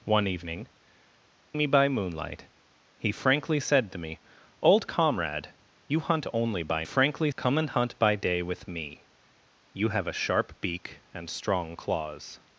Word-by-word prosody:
One 110 -1 +4
evening, 85 -3 -5 0.9
me 150 - +3
by 140 -1 +6
moonlight, 90 - -4 0.5
he 105 - 0
frankly 145 +7 +2
said 130 -7 +3
to 95 - -9
me, 80 -1 -8 0.4
'Old - - +6
comrade, - - 0 0.3
you 155 +3 +1
hunt 160 -2 0
only 115 -6 -1
by 80 0 -1
frankly. 140 - +2
Come 130 +4 +2
and 155 -2 +1
hunt 120 0 0
by 105 -2 +5
day 90 -3 0
with 90 +4 -6
me. 80 -4 -8 0.7
You - - 0
have - - -1
a - - -3
sharp - - +1
beak 85 0 -5
and 85 0 -9
strong 85 -3 -2
claws. 75 -2 -5
100 Hz, 155 wpm, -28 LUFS, 85-135 Hz, 0.9 s, by